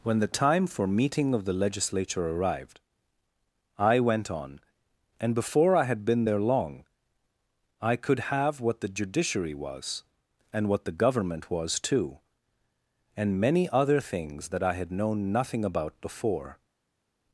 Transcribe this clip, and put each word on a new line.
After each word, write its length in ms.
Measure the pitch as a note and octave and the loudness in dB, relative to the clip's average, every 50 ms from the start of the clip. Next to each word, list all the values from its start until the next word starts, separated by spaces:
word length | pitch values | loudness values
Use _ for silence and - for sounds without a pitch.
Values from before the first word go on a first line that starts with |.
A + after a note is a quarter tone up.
| - | 0
When 140 | A2+ A2 | 2 2
the 220 | A2 G#2+ G2+ - - | 2 2 0 0 2
time 260 | C#3 C#3 D#3+ F#3 F#3+ | 4 4 4 4 2
for 220 | F3 - - G2+ | 0 0 -2 0
meeting 480 | F#2+ G2 G#2+ C3 C#3+ - D3+ C#3+ C3+ B2+ | 2 2 2 2 2 2 0 0 2 0
of 100 | A2 F#2+ | 0 0
the 80 | G2 F2+ | -2 0
Legislature 720 | F#2 G2 G#2 G2 G2+ - - - F#2+ F#2+ - - F#2+ F2 | 0 0 0 0 -2 -4 -2 -2 -2 -2 -2 -2 -2 -2
arrived, 520 | E2 E2 E2+ F#2 F#2 D#2+ C2+ C2+ - - - _ _ _ _ _ _ _ _ _ _ _ _ _ _ _ _ _ _ _ | -2 0 0 0 0 -2 -4 -8 -16 -20 -20 _ _ _ _ _ _ _ _ _ _ _ _ _ _ _ _ _ _ _
I 220 | - G2+ G#2+ A#2 B2+ | 2 4 6 6 6
went 320 | B2 A#2 A2 A2 G#2+ - | 4 4 2 2 0 -4
on, 280 | F#2 D#2 C#2 C2+ C#2 D2 _ _ _ _ _ _ _ _ _ _ _ _ | -6 -6 -6 -10 -14 -18 _ _ _ _ _ _ _ _ _ _ _ _
and 160 | A2+ A#2 A#2 | -2 0 0
before 400 | A#2 A2 - - D3+ E3 F#3 F#3+ | 0 -2 2 4 4 6 6 6
I 80 | E3+ C3+ | 4 4
had 220 | B2 B2 G#2+ G#2 | 2 0 0 2
been 200 | A2 A#2 A#2+ A2+ | 2 2 4 4
there 160 | G#2+ G#2 G2+ | 2 2 2
long, 460 | G2+ A#2 C3 B2+ F#2 D2+ C#2 C2 - _ _ _ _ _ _ _ _ _ _ _ _ _ _ _ _ _ _ _ | 2 2 2 2 0 -4 -8 -14 -18 _ _ _ _ _ _ _ _ _ _ _ _ _ _ _ _ _ _ _
I 160 | A2 A2+ A#2+ | -2 -2 -2
could 340 | A#2 - - C#3 A#2+ - - | 0 2 0 0 0 0 -2
have 300 | C#3 C#3 C#3 D3+ D3 C3+ | -2 0 0 0 -2 0
what 220 | A#2+ A#2 A2+ _ | -2 -2 0 _
the 60 | - | -6
judiciary 680 | G2 F#2+ G2+ G#2 F#2+ F#2+ D#3+ E3+ - - G#2 F2 D#2 D2+ | -6 -4 -4 -6 -2 -2 -2 -2 -2 -2 -2 -4 -4 -6
was, 480 | C#2 C#2+ C#2 C2+ C2 - - - - _ _ _ _ _ _ _ _ _ _ - | -8 -10 -10 -10 -10 -10 -10 -10 -10 _ _ _ _ _ _ _ _ _ _ -4
and 160 | G#2+ G#2 G2+ | -2 0 0
what 160 | G2+ G2 _ | 0 0 _
the 140 | G2+ E2 D#2+ | -6 0 2
government 500 | G#2+ B2+ B2+ B2 G2 F2 E2+ D#2 - - | 2 2 4 2 -2 -2 -4 -6 -6 -4
was 300 | F2+ E2+ E2 E2 - - | -4 -4 -2 -4 -4 -6
too; 400 | - - C#3+ B2 F2+ C#2 C2+ - _ _ _ _ _ _ _ _ _ _ _ _ _ _ _ _ _ _ _ | -2 0 0 0 0 -2 -8 -16 _ _ _ _ _ _ _ _ _ _ _ _ _ _ _ _ _ _ _
and 240 | - G#2 G2+ F#2+ F#2+ | -2 0 0 2 2
many 280 | G#2+ C3 D#3+ F3+ F3+ E3 | 2 4 4 2 0 2
other 300 | - C3 C#3+ C#3 D3 C#3+ | 2 0 2 4 2 0
things 500 | - - - F2+ D#2+ D2+ D2 D2 D#2 - | 0 -2 -6 -6 -6 -6 -10 -12 -10 -6
that 120 | F#2 F2+ | -4 -2
I 120 | F#2 F#2 F2 | 0 -2 -2
had 180 | F2+ F2+ E2+ | -2 -6 -6
known 400 | F2+ F#2+ G#2+ A2 A2 G#2 G2+ G2 | -4 -2 -2 -2 -2 -2 -2 -2
nothing 340 | G2+ A#2+ C3 - - A#2 G#2 | -2 -2 -2 -2 -4 -4 -4
about 340 | G2 F2 F2 D#2 D#2 - _ | -2 -2 -2 -4 -4 -8 _
before. 600 | - - - - - A2+ F#2 D2+ C2+ C#2 - _ _ _ _ _ _ _ _ _ _ _ _ _ _ _ | -14 -14 -10 -4 -2 -2 -2 -2 -6 -12 -16 _ _ _ _ _ _ _ _ _ _ _ _ _ _ _